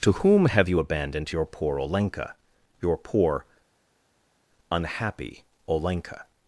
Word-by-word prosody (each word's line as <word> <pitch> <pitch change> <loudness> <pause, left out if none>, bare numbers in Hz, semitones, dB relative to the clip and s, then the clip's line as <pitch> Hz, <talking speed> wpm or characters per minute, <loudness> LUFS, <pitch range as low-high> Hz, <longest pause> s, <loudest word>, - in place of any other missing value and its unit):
To - - +6
whom 195 -2 +6
have 100 - +5
you 90 -2 +3
abandoned 75 -1 -2
your 80 -1 -1
poor 70 - -3
Olenka, 95 +7 -2 0.5
your - - +1
poor, - - +1 1.2
unhappy 85 -2 -4 0.2
Olenka?" 85 +2 -3
85 Hz, 110 wpm, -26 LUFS, 75-100 Hz, 1.2 s, To